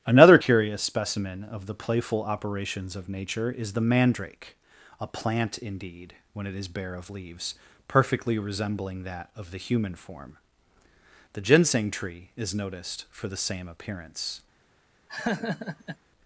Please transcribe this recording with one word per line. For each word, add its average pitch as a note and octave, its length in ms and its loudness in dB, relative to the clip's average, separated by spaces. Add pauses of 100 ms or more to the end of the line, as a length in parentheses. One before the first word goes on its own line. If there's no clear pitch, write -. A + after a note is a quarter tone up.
Another D3+ 320 12
curious G#2+ 440 4
specimen G2+ 680 -4
of G2+ 160 -10
the G2+ 80 -8
playful A#2 480 -2
operations G2+ 720 -6
of F#2+ 140 -10
nature G2 420 -4
is A2+ 220 -8
the A#2 80 0
mandrake; A#2 720 2 (460)
a G#2+ 60 -6
plant, A2+ 500 -4
indeed, F2+ 560 -10 (200)
when G2+ 140 -8
it F#2+ 80 -8
is G2 140 -8
bare F#2 260 -6
of F2+ 160 -12
leaves, F#2 460 -10 (320)
perfectly A#2+ 500 2
resembling G2+ 680 -4
that F2+ 300 -10
of E2+ 140 -14
the F#2 80 -12
human G#2 380 -2
form. C#2+ 400 -18 (1000)
The G#2 80 -8
ginseng A#2 480 6
tree F#2 480 -10
is G#2 160 -6
noticed F#2+ 580 -8
for - 160 -10
the F#2+ 100 -6
same F2+ 300 -6
appearance. E2+ 760 -10 (1800)